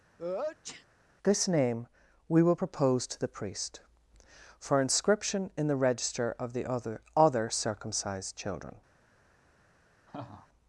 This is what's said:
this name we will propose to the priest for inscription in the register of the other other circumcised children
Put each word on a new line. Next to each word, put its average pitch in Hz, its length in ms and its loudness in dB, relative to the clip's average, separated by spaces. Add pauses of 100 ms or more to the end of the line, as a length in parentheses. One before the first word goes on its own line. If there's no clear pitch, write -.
(1200)
this 208 240 2
name 123 400 0 (420)
we 165 140 6
will 170 140 4
propose 131 540 0
to - 100 -12
the 135 80 -2
priest - 540 -10 (800)
for 139 200 2
inscription 196 760 0
in 151 100 0
the 147 80 2
register 127 640 0
of 120 140 -6
the 123 120 -4
other 113 380 -4 (140)
other 131 340 4
circumcised 104 840 -6
children 85 400 -8 (1900)